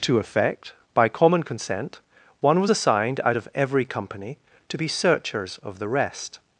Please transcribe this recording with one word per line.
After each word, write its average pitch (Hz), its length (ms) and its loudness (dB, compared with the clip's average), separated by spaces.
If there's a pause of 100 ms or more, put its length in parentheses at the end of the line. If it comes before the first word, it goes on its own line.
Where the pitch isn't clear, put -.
To 131 160 2
effect, 107 560 -2 (200)
by 117 160 6
common 165 340 4
consent, 117 560 -6 (400)
one 151 200 4
was 202 120 0
assigned 123 560 2
out 120 120 2
of 117 200 -4
every 135 300 0
company 110 540 -8 (300)
to - 80 -8
be 151 120 -4
searchers 131 760 -2
of 95 140 -10
the 104 100 -6
rest. 117 500 -4 (220)